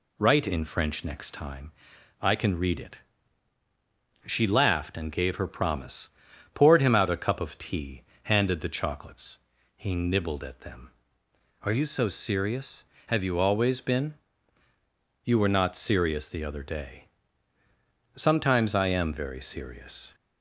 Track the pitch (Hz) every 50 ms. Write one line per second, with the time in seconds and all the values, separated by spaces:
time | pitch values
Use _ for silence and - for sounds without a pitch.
0 | _ _ _ - 104 113 139 151 127 101 90 80 80 78 - - 78 76 76 -
1 | - 85 76 - - - - - 80 71 69 67 71 76 _ _ - - - -
2 | - _ _ _ - 98 107 - - 104 90 85 90 90 85 - - - - -
3 | _ _ _ _ _ _ _ _ _ _ _ _ _ _ _ _ _ _ _ _
4 | _ _ _ _ _ 98 - - 117 95 101 123 143 120 87 78 76 - - 85
5 | 80 80 76 - 90 92 87 - 98 85 - - 92 82 78 69 73 - - -
6 | - - _ _ _ _ - - - _ _ - 143 151 165 160 135 131 117 104
7 | 95 87 87 82 - - 95 - 82 78 - _ - - - 80 71 67 67 67
8 | _ _ _ _ _ - 107 104 101 92 92 80 92 85 - - - 78 71 -
9 | - - - - - - - _ _ _ _ _ _ _ _ _ - 101 90 87
10 | 87 87 90 98 82 82 76 71 71 67 65 _ - 67 57 58 62 - _ _
11 | _ _ _ _ _ _ _ _ _ _ _ _ - 101 110 127 151 143 - -
12 | 120 101 - - - - 101 95 98 104 117 135 131 - - - - _ _ -
13 | _ - 117 107 92 92 87 87 92 98 104 107 120 127 131 127 - - 123 127
14 | 143 156 151 _ _ _ _ _ _ _ _ _ _ _ _ _ _ _ _ _
15 | _ _ _ _ _ 117 120 110 104 98 98 98 92 87 - - - - 107 92
16 | 87 82 78 73 - - - 82 76 73 71 71 71 - 82 76 71 69 - -
17 | - _ _ _ _ _ _ _ _ _ _ _ _ _ _ _ _ _ _ _
18 | _ _ _ - - 156 156 156 - 139 127 120 113 104 101 98 95 92 92 90
19 | 85 80 76 67 73 67 65 65 - - - - 65 64 62 - - - - -
20 | - - - _ _ _ _ _